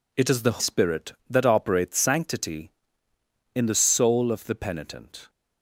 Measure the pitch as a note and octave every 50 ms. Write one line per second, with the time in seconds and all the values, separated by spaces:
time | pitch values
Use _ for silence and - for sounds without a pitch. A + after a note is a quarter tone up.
0 | _ _ _ - B2+ - C3+ A#2+ A2+ B2 G#2+ - - - _ - G2+ F2 D#2+ D#2+
1 | _ - - _ _ _ B2 C3 B2 B2+ A2 G#2+ - A#2 F#2+ F2+ F2+ - - -
2 | - C3 C3+ E3 D#3+ - - A#2 - - D#2+ D#2 E2 - _ _ _ _ _ _
3 | _ _ _ _ _ _ _ _ _ _ _ B2+ A#2+ A2 G#2+ - - - - -
4 | B2+ A#2 A#2+ A#2+ B2 A#2+ A2 - - - - - - G2+ F2 D#2 D2 - - B1
5 | A1 _ - - - _ _ _ _ _ _ _